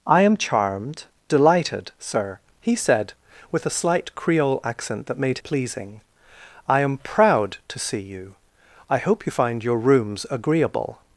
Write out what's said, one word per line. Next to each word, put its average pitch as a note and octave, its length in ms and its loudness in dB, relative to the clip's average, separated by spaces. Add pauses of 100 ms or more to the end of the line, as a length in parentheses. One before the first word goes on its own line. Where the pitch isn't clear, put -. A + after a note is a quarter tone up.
"I F3 160 6
am G#3 140 4
charmed, G#2 680 -2 (240)
delighted, D3 680 2
sir," G2 400 -4 (200)
he A#3 160 0
said, A2 380 0 (380)
with E3 140 -4
a - 40 -2
slight - 460 -2
creole D3 480 2
accent A#2 440 -6
that B2+ 120 -6
made C3 200 -2
pleasing. A2 640 -6 (680)
"I C3+ 120 4
am C#3 180 0
proud C3 600 2 (100)
to - 100 -12
see - 220 -6
you. G2 340 -14 (540)
I C3+ 100 0
hope F#3+ 280 -2
you - 60 -4
find A#2 320 -2
your A#2+ 160 0
rooms A2+ 520 2
agreeable." C#3+ 680 -2 (160)